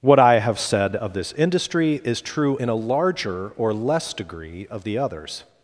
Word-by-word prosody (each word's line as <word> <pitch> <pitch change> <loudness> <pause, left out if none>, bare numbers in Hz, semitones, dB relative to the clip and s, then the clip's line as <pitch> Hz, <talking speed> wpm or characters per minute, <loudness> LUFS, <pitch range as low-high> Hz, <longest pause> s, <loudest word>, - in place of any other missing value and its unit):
What 140 +1 +8
I 120 -3 +9
have 110 -2 -1
said 100 -1 0
of 105 -4 -4
this 95 -3 -6
industry 165 -2 +1
is 120 -2 -2
true 140 -3 -1
in 125 -3 -4
a 115 - 0
larger 110 - -2
or 110 -2 0
less 145 +10 -1
degree 85 -1 -12
of 110 -5 -11
the 105 0 -4
others. 130 - -6
115 Hz, 190 wpm, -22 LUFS, 100-145 Hz, -, I